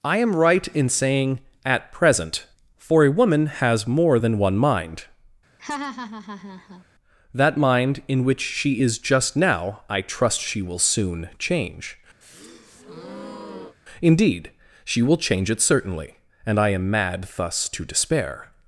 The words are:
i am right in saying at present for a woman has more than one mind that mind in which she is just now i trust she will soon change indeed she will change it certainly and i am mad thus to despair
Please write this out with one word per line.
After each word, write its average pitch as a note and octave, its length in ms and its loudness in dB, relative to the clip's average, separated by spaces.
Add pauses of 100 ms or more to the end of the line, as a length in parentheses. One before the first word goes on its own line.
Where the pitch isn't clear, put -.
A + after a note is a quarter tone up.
i D#3 140 0
am A3+ 180 0
right E3+ 340 4
in C3+ 200 2
saying C3+ 520 0 (240)
at B2+ 260 -2
present F2 540 2 (320)
for D#3+ 260 4
a C#3 80 6
woman D#3 360 4
has A#2 380 0
more C#3+ 320 4
than A2+ 220 2
one G2 180 2
mind F#2+ 500 0 (2250)
that C#3+ 220 2
mind C3+ 500 2
in C3 160 0
which C3 180 0
she C3+ 420 -2
is A#2 180 2
just - 360 0
now G2+ 540 0
i G2 140 -2
trust - 380 -2
she - 200 -6
will F2+ 160 -6
soon F2 520 -2 (100)
change - 580 -6 (2000)
indeed E3 500 2 (320)
she - 180 -2
will C#3+ 140 4
change F#2+ 340 0
it A2 120 -2
certainly F#2 560 -2 (280)
and G#2+ 140 0
i G#2+ 120 4
am F#2+ 200 0
mad F#2 340 -2 (120)
thus - 320 -4
to - 160 -10
despair - 680 -4 (160)